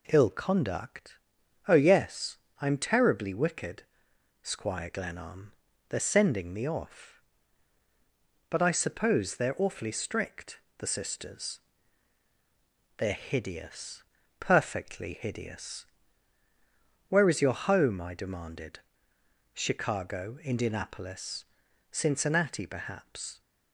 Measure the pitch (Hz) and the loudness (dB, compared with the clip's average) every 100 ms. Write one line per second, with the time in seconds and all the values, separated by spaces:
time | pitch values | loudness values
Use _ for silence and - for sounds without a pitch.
0 | - 156 110 - - 196 107 85 - - | 6 6 6 2 0 0 0 -4 -8 -16
1 | - - _ _ _ _ - 165 147 185 | -20 -20 _ _ _ _ 6 8 10 6
2 | - - - - _ _ 143 139 - 240 | 4 -8 -10 -12 _ _ -2 0 2 4
3 | 233 110 98 95 160 - 87 98 _ _ | 4 4 -2 -2 -2 -2 -10 -12 _ _
4 | _ _ _ _ - - 107 90 85 - | _ _ _ _ -10 -6 -4 -4 -6 -6
5 | 92 87 85 92 104 _ _ _ _ 127 | -8 -8 -10 -12 -16 _ _ _ _ -4
6 | - 202 208 104 87 98 135 151 73 - | 2 4 4 0 -4 -6 -4 -6 -8 -16
7 | - - _ _ _ _ _ _ _ _ | -20 -20 _ _ _ _ _ _ _ _
8 | _ _ _ _ _ 165 175 - - - | _ _ _ _ _ 2 2 2 -2 0
9 | 226 160 92 - 123 139 190 - 110 - | 2 2 0 -2 -2 0 -2 -2 -6 -6
10 | - 226 - - - - _ - - - | -4 -4 -4 -10 -18 -20 _ -10 -6 -4
11 | 95 - - - - - _ _ _ _ | -6 -8 -12 -10 -12 -12 _ _ _ _
12 | _ _ _ _ _ _ _ _ _ - | _ _ _ _ _ _ _ _ _ -4
13 | 107 87 - 135 95 82 80 - - - | -2 -2 -2 -2 -2 -8 -10 -14 -14 -16
14 | _ _ _ _ - 180 - 95 - - | _ _ _ _ 6 6 6 -8 -8 -10
15 | 90 87 107 95 85 - - - - _ | -10 -6 -6 -6 -12 -12 -14 -14 -16 _
16 | _ _ _ _ _ _ _ _ _ _ | _ _ _ _ _ _ _ _ _ _
17 | _ 196 196 151 139 117 - 196 139 95 | _ 6 6 6 4 2 2 4 4 2
18 | 87 90 95 90 82 82 80 - _ _ | -6 -6 -6 -6 -8 -10 -12 -16 _ _
19 | _ _ _ _ _ - - - - 101 | _ _ _ _ _ -6 -2 -2 0 -2
20 | 92 95 98 135 143 120 117 107 - - | -4 -6 -6 -8 -4 0 0 0 -4 -8
21 | 92 95 - - - _ _ _ _ - | -10 -10 -10 -10 -12 _ _ _ _ -2
22 | 156 135 151 160 156 - 90 87 - 98 | 0 2 2 0 0 -4 -8 -8 -8 -12
23 | _ - - - _ _ _ | _ -12 -12 -14 _ _ _